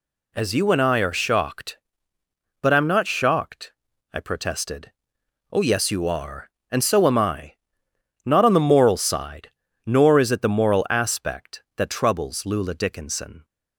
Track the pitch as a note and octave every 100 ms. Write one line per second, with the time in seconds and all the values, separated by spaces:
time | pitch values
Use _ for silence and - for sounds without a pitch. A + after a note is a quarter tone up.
0 | _ _ _ - G#2+ A#2+ G3+ D#3 C3 B2
1 | F#2 E2+ - A2 D2 - - - _ _
2 | _ _ _ _ _ _ C3+ C#3+ D3+ G3+
3 | F#3 - B2+ D#3+ - - - _ _ _
4 | _ - - F2 F#2 D#2+ - C#2+ - _
5 | _ _ _ _ _ - E3+ G2 - G2
6 | E2+ E2 C#2+ C#2 - _ _ B2+ - G#3
7 | E3 A#2+ G#2 C#2+ D2+ _ _ _ _ _
8 | _ _ A#2+ D#3 A#3 F3+ D3 C#3+ A#2+ F2+
9 | - C#2+ C#2+ D2 - _ _ _ - B2+
10 | D3 D3 A#2+ A#2+ A2 G#2 A2 G2+ - A#2
11 | A#2 - - B1+ _ - _ - G2 -
12 | A#2+ F2 C#2 - G2 G#2 F#2 E2+ G2 -
13 | D2+ - - D#2+ _ _ _